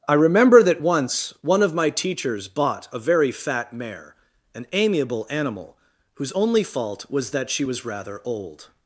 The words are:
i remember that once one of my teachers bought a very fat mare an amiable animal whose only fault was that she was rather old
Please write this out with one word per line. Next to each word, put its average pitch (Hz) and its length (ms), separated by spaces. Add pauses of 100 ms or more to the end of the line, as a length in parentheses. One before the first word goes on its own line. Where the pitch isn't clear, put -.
i 147 80
remember 214 480
that 175 180
once 151 600
one 190 200
of 180 120
my 160 160
teachers 135 580
bought 139 440
a 127 60
very 143 340
fat 123 420
mare 101 420 (380)
an 123 180
amiable 147 580
animal 135 460 (380)
whose 135 180
only 220 320
fault 113 480
was 131 220
that 131 180
she - 140
was 127 220
rather 104 380
old 98 460 (160)